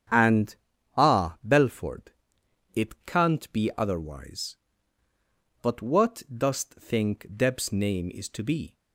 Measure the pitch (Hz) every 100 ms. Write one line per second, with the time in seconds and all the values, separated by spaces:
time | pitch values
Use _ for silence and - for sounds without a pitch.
0 | _ 117 113 110 107 - _ _ _ -
1 | 151 110 82 - 107 143 131 - 80 -
2 | - _ _ _ _ _ _ - 107 -
3 | - 175 170 156 - 110 107 - 104 87
4 | 76 69 67 - - - _ _ _ _
5 | _ _ _ _ _ _ 120 120 110 170
6 | 226 - - 117 139 131 - - - 117
7 | 107 101 - 104 127 127 - 98 101 95
8 | 87 90 98 - 110 156 - _ _